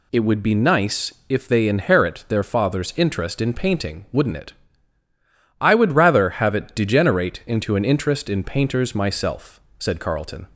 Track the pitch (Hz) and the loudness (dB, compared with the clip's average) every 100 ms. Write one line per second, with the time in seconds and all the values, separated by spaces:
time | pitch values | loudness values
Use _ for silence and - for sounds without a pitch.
0 | _ 120 110 107 107 107 135 160 101 - | _ -2 0 0 0 2 2 2 -2 -6
1 | - _ _ 135 - 120 110 101 - 180 | -8 _ _ -6 0 0 2 -2 2 2
2 | 85 - - 107 98 120 107 98 87 - | 2 -4 -4 -2 0 -2 0 -2 -6 -2
3 | 170 - 85 - 113 120 190 180 - 78 | -2 -2 -6 -4 -4 -2 -2 -2 -6 -12
4 | - 127 135 76 - _ _ _ _ _ | -4 -2 -2 -4 -12 _ _ _ _ _
5 | _ _ _ _ _ _ 156 220 220 143 | _ _ _ _ _ _ 2 4 4 6
6 | 170 131 92 - 107 104 - - 101 127 | 6 6 4 0 0 0 -6 -4 2 4
7 | 170 90 90 - - 113 - 101 107 143 | 4 2 -2 -8 -4 -4 0 0 2 0
8 | - 143 - 98 - - 135 127 123 107 | 0 -4 -2 -4 -2 -2 -2 -2 -2 -2
9 | 101 - 92 65 - - _ _ - 82 | -2 -2 -4 -6 -14 -20 _ _ -6 -4
10 | 92 78 78 - 92 | -4 -6 -8 -14 -16